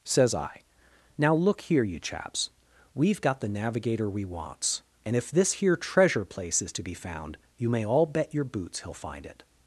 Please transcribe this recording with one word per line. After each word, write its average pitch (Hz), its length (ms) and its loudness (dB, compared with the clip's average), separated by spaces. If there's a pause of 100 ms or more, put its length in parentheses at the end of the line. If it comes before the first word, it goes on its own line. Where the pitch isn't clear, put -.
Says 123 300 4
I: - 300 -6 (540)
Now 147 180 4
look 185 260 2
here, 147 220 2
you 87 160 -2
chaps. - 520 -8 (440)
We've 180 260 2
got 135 200 0
the 107 80 -2
navigator 110 600 -2
we 101 160 -4
wants, 80 580 -6 (220)
and 113 120 0
if - 140 -2
this 185 220 2
here 180 240 2
treasure 170 480 4
place 87 380 -4
is 90 100 -8
to 90 100 -8
be 87 120 -8
found 80 420 -10 (200)
you 117 120 0
may 113 160 0
all 139 220 4
bet 151 260 -2
your 147 120 0
boots 95 380 -6
he'll 82 100 -10
find 71 340 -10
it. - 160 -16 (240)